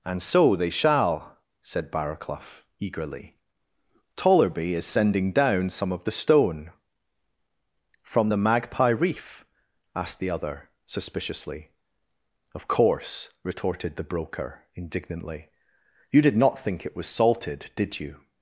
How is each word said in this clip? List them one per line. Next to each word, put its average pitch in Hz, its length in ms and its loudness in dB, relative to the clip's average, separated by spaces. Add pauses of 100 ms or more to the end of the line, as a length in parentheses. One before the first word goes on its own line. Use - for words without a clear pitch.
'And 92 180 -4
so 156 340 4
they 87 140 -2
shall,' 104 680 0 (240)
said 78 300 -4
Barraclough, 76 720 -8 (160)
eagerly; 78 580 -8 (800)
'Tollerby 90 580 2
is 85 120 -2
sending 98 460 2
down 98 380 2
some 92 220 -2
of 87 140 -6
the 107 60 0
stone.' 87 600 2 (1300)
'From 107 260 0
the 107 100 0
Magpie 120 520 2
Reef?' 143 540 -4 (520)
asked - 240 -4
the 92 100 -2
other, 76 400 -6 (160)
suspiciously. - 840 -6 (840)
'Of - 140 -12
course,' - 640 0 (120)
retorted 90 520 -6
the 87 80 -8
Broker, 80 600 -8 (120)
indignantly; 82 760 -10 (600)
'you 147 120 6
did 123 160 4
not 131 220 4
think 90 260 -6
it - 100 -10
was 85 120 -2
salted, 113 680 0
did 98 240 -4
you? 76 220 -10 (200)